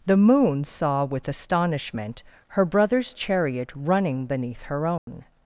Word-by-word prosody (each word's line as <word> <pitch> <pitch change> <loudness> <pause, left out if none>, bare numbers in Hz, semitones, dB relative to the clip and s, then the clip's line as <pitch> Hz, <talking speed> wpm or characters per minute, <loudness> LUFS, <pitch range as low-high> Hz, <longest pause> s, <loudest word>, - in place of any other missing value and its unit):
The 195 0 +6
moon 210 - +6
saw 145 -2 -1
with 135 -1 -6
astonishment 140 - -3 0.3
her 195 - +2
brother's 210 +8 +2
chariot 145 - -2
running 145 -3 0
beneath 125 -3 -5
her 145 +2 -3
own. 170 0 -6
150 Hz, 130 wpm, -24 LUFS, 135-190 Hz, 0.3 s, The